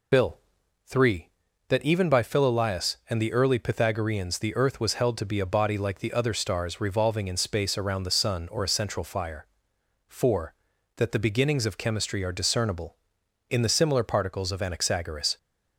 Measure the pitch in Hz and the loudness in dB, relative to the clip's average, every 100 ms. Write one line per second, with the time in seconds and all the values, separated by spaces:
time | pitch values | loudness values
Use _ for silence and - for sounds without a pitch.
0 | _ 135 98 - _ _ _ _ _ 131 | _ 4 4 -4 _ _ _ _ _ 2
1 | 127 90 - _ _ _ _ 131 139 175 | 4 2 -8 _ _ _ _ 0 2 2
2 | 180 131 110 147 135 117 113 87 - - | 4 4 4 2 4 2 0 0 -4 -6
3 | - 113 110 120 135 123 - - 113 110 | -4 -2 0 2 2 2 0 0 0 2
4 | 107 104 90 - 107 113 135 - 107 - | -2 -2 -4 -4 -2 0 0 0 -4 0
5 | 123 113 101 104 92 107 104 104 101 95 | -2 0 -4 -2 0 2 2 0 -4 -4
6 | - 123 117 104 - 90 87 - 104 104 | -4 -2 -2 -2 -2 -2 -4 -4 -2 2
7 | 110 107 95 90 - 110 98 - 98 95 | 0 0 -4 -4 -2 -2 -2 -2 -2 -2
8 | 92 - 110 90 82 107 95 - 104 - | -2 0 0 -2 -6 -4 -2 -2 -2 -4
9 | 85 101 85 78 - _ _ _ _ _ | -6 -6 -6 -10 -16 _ _ _ _ _
10 | _ - 131 95 80 _ _ _ _ - | _ 0 2 2 -4 _ _ _ _ -2
11 | 117 117 107 104 139 143 110 - 117 107 | 0 2 0 2 2 2 -2 -2 -4 -2
12 | - 104 92 90 - 120 113 87 82 _ | -4 -4 -4 -2 0 2 0 -2 -8 _
13 | _ _ _ _ _ 123 113 - 160 131 | _ _ _ _ _ 0 2 2 4 2
14 | 107 107 95 98 92 95 95 92 - 92 | 2 0 0 -4 -4 -4 -4 -4 -2 -2
15 | 85 76 - - _ _ _ | -4 -6 -6 -6 _ _ _